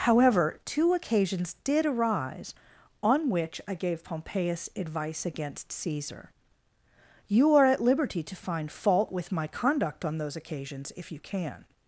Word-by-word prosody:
However, 230 -9 +6
two 335 +4 +3
occasions 195 - 0
did 300 +3 +2
arise, 225 - -1 0.5
on 270 +7 +4
which 165 -6 -2
I 195 - -4
gave 170 -1 -3
Pompeius 170 +1 -4
advice 160 -2 -4
against 150 -4 -6
Caesar. 150 -4 -6 1.0
You 260 +9 +6
are 285 -2 +9
at 265 0 +4
liberty 250 - +2
to 190 - -10
find 165 -5 -5
fault 205 +1 +2
with 185 0 -5
my 160 -3 -2
conduct 245 - 0
on 155 0 -2
those 150 -1 -5
occasions 140 -3 -8
if 180 - -12
you 155 - -9
can. 170 -3 -6
180 Hz, 145 wpm, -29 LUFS, 160-235 Hz, 1.0 s, are